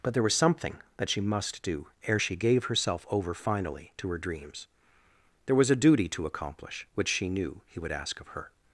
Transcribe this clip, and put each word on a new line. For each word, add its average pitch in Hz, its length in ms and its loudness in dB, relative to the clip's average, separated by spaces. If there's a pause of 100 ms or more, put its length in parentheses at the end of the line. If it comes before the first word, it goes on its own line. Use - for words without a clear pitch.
But 123 100 -2
there 123 100 2
was 107 100 2
something - 440 2 (200)
that 101 120 -4
she - 120 -2
must 104 400 -2
do 76 260 -4 (200)
ere 107 120 4
she 98 180 -2
gave 117 300 2
herself 104 440 -2
over 90 240 -2
finally 87 640 -4
to 95 120 -6
her 85 80 -2
dreams; 80 480 -8 (800)
there 135 120 4
was 131 140 6
a 139 60 6
duty 123 340 6
to - 160 -4
accomplish - 680 -8
which 101 140 0
she - 200 -2
knew 92 400 -2
he - 120 -10
would 80 120 -6
ask 71 280 -8
of - 80 -18
her. - 220 -12 (240)